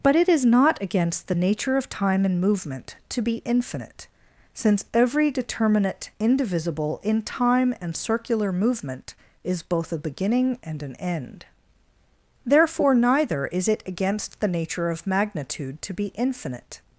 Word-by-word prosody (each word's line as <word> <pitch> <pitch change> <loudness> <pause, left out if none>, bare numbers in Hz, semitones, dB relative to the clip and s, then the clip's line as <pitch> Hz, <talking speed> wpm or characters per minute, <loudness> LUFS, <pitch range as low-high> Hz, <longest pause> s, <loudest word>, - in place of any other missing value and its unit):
But 275 0 +6
it 345 +2 +5
is 320 -8 +4
not 250 +5 +6
against 175 -3 -1
the 185 - -1
nature 210 +9 +1
of 270 -1 -1
time 195 -1 +1
and 185 -2 +1
movement 185 - -2
to 245 - -2
be 230 0 -2
infinite, 245 +1 -3 0.5
since 210 -4 +2
every 285 +6 +4
determinate 220 -6 0
indivisible 175 - 0
in 220 +1 +1
time 250 +2 +2
and 165 -2 -6
circular 225 -3 -1
movement 180 - -2 0.3
is 180 -2 -2
both 165 -1 -3
a 165 - -2
beginning 220 - 0
and 155 -2 -8
an 135 -3 -9
end. 170 -8 -6 1.0
Therefore 290 0 +5
neither 245 - +3
is 180 +2 -2
it 215 - +1
against 190 +3 -3
the 210 - +1
nature 170 -1 -2
of 165 +2 -6
magnitude 160 -8 -3
to 195 - -6
be 205 +1 -4
infinite. 245 - -5
205 Hz, 150 wpm, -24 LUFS, 175-245 Hz, 1.0 s, But